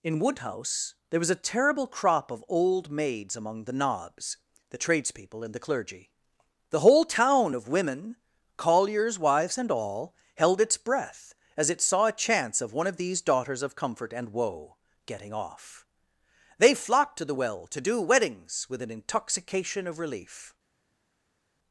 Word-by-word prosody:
In 160 Hz, -2 st, -2 dB
Woodhouse, 395 Hz, -, -3 dB, 0.2 s
there 165 Hz, -, +1 dB
was 170 Hz, +1 st, +1 dB
a 185 Hz, -, -1 dB
terrible 275 Hz, +4 st, +2 dB
crop 160 Hz, -, +1 dB
of 120 Hz, -, -10 dB
old 180 Hz, -1 st, +1 dB
maids 130 Hz, -10 st, -4 dB
among 110 Hz, -1 st, -11 dB
the 135 Hz, +2 st, -2 dB
"nobs," -, -, -8 dB, 0.3 s
the -, -, -11 dB
tradespeople 115 Hz, -, -2 dB
and 110 Hz, -1 st, -10 dB
the -, -, -8 dB
clergy. -, -, -6 dB, 0.6 s
The 160 Hz, -, +1 dB
whole 300 Hz, -, +9 dB
town 240 Hz, -, +4 dB
of 120 Hz, -1 st, -7 dB
women, 170 Hz, -, -2 dB, 0.4 s
colliers' 200 Hz, +5 st, +2 dB
wives 155 Hz, -, +2 dB
and 250 Hz, -3 st, -3 dB
all, 110 Hz, -, -4 dB, 0.2 s
held 185 Hz, +6 st, +4 dB
its 220 Hz, -, +4 dB
breath 265 Hz, +4 st, -4 dB, 0.2 s
as 155 Hz, +2 st, +3 dB
it 175 Hz, -, -3 dB
saw 195 Hz, +3 st, +5 dB
a 220 Hz, -, +2 dB
chance 215 Hz, -, +1 dB
of -, -, -6 dB
one 160 Hz, +7 st, -1 dB
of 195 Hz, -, -4 dB
these 180 Hz, 0 st, -2 dB
daughters 130 Hz, -4 st, 0 dB
of 140 Hz, 0 st, -5 dB
comfort 120 Hz, -4 st, -7 dB
and 120 Hz, -3 st, -8 dB
woe 115 Hz, -9 st, -5 dB, 0.3 s
getting 105 Hz, +1 st, -12 dB
off. 110 Hz, -, -11 dB, 0.7 s
They 240 Hz, +5 st, +9 dB
flocked 270 Hz, +5 st, +2 dB
to 165 Hz, -, -5 dB
the 145 Hz, -1 st, -4 dB
well 130 Hz, -2 st, -4 dB
to -, -, -8 dB
do 220 Hz, +4 st, 0 dB
weddings 95 Hz, -, +1 dB
with 130 Hz, -1 st, -7 dB
an 115 Hz, -, -10 dB
intoxication 190 Hz, -, -3 dB
of 165 Hz, -2 st, -8 dB
relief. 165 Hz, -4 st, -10 dB
165 Hz, 165 wpm, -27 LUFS, -, 0.7 s, whole